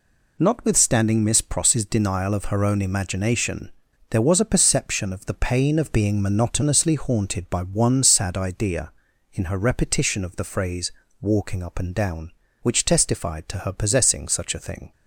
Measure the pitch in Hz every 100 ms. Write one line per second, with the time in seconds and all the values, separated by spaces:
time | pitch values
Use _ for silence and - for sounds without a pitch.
0 | _ _ _ _ 170 247 - - - 120
1 | 110 113 107 113 - - - 120 104 117
2 | 101 95 95 104 - 101 101 101 98 98
3 | 95 92 107 120 - 82 - - _ _
4 | _ 113 123 180 220 202 - 131 - -
5 | 101 95 - 104 - 123 139 160 147 117
6 | 104 104 101 101 117 - 147 139 165 151
7 | - 117 98 - 87 90 90 98 117 131
8 | 127 - 98 92 92 90 107 82 76 _
9 | _ _ _ - 87 98 113 - 160 -
10 | 143 107 90 - 90 - 92 90 85 -
11 | _ _ 101 107 - 95 87 - 90 92
12 | 98 80 80 _ _ _ 123 - - 170
13 | - 117 92 80 - 95 98 92 107 123
14 | - - - - - - - - - _